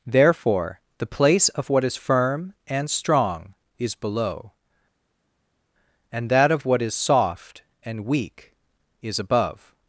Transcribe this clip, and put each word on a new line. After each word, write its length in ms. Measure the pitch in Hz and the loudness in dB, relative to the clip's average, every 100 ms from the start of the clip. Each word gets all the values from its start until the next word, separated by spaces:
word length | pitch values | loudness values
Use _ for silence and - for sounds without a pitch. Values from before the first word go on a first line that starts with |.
| - | 2
Therefore 720 | 127 151 160 120 98 85 92 _ _ | 4 4 4 0 -2 -4 -10 _ _
the 80 | |
place 440 | 117 - 143 185 - | -10 2 2 4 2
of 200 | - 139 | -2 0
what 140 | 135 | 0
is 120 | 127 | 0
firm 600 | - - 131 127 143 185 - - | -6 0 2 2 -4 -10 -16 -6
and 220 | 135 151 | -6 -4
strong 640 | - - 147 107 85 92 - _ _ | -6 0 2 2 -4 -12 -20 _ _
is 160 | 120 - | -8 -6
below, 560 | 107 107 107 78 104 _ _ _ _ _ _ _ _ _ _ _ _ _ _ _ _ | -6 -4 -4 -6 -14 _ _ _ _ _ _ _ _ _ _ _ _ _ _ _ _
and 160 | 117 117 | -10 0
that 220 | 127 143 | 4 4
of 160 | 160 135 | 2 0
what 160 | 123 | 0
is 120 | 113 | 0
soft 680 | - - 135 98 85 - - _ _ 117 | -4 2 2 2 -4 -18 -20 _ _ -12
and 180 | 110 | -10
weak 480 | 104 147 98 - - _ _ _ _ _ | -4 -4 -4 -12 -20 _ _ _ _ _
is 180 | 113 - | -10 -8
above. 560 | 95 123 92 - _ _ | 0 0 0 -6 _ _